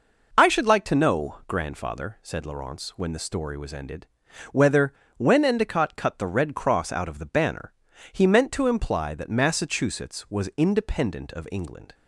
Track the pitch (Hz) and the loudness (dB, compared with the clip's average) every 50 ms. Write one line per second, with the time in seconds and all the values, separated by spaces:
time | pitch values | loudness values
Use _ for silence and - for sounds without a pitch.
0 | _ _ _ _ _ _ - - 311 359 - - 254 220 220 208 - - 160 139 | _ _ _ _ _ _ 4 6 6 6 4 2 4 4 4 4 4 0 2 4
1 | 160 143 95 78 73 71 - - - - - 90 78 73 71 - - 62 57 62 | 4 4 2 2 -2 -6 -10 -16 -8 -4 -4 -2 -2 -4 -8 -8 -8 -8 -6 -6
2 | 73 104 110 _ _ - - 82 76 78 73 69 67 65 73 78 - - - - | -8 -10 -10 _ _ -8 -8 -8 -6 -8 -10 -8 -8 -10 -10 -12 -12 -14 -8 -6
3 | 92 85 80 78 - - - 90 78 73 71 71 73 71 76 71 69 67 71 - | -4 -4 -4 -6 -8 -6 -6 -6 -6 -6 -8 -10 -10 -10 -10 -12 -10 -10 -12 -14
4 | - _ _ _ _ _ - - - - - 131 143 143 135 147 143 135 _ _ | -14 _ _ _ _ _ -20 -20 -20 -4 2 4 4 6 6 4 2 2 _ _
5 | _ _ _ _ 113 143 233 294 302 269 240 226 220 - - 170 156 - _ - | _ _ _ _ 4 4 6 6 4 2 2 0 -2 -2 0 -2 -2 -2 _ -4
6 | - - - - - 90 87 120 156 151 135 - - 139 117 90 80 - - 85 | -4 -4 -2 -2 -6 -2 0 0 -2 -2 -4 -4 0 0 0 0 0 -4 -6 -6
7 | 90 80 76 73 80 71 - 147 160 117 67 - - - _ _ _ _ _ - | -6 -6 -8 -10 -12 -4 -2 0 0 0 -4 -6 -14 -18 _ _ _ _ _ -20
8 | - - - - 190 185 196 233 277 - - - 269 247 240 214 - - 107 85 | -20 -16 2 4 6 8 8 6 4 4 -2 0 0 2 2 0 0 -2 -2 -2
9 | 78 73 78 76 82 - 104 120 135 156 160 - 175 143 - - 135 101 - - | -2 -4 -6 -8 -6 -2 0 2 2 2 0 -2 -4 -4 -2 -2 -2 -2 -4 -6
10 | 65 - - - - _ 104 101 95 - _ - 156 185 208 214 208 - - - | -10 -10 -12 -16 -14 _ -4 -4 -4 -4 _ 2 2 4 4 2 0 -2 -2 -2
11 | 143 101 82 69 67 - - 82 80 - - 98 87 - - - 50 - - _ | -2 -2 -2 -6 -10 -10 -10 -12 -10 -8 -6 -8 -8 -8 -12 -16 -20 -20 -20 _
12 | _ | _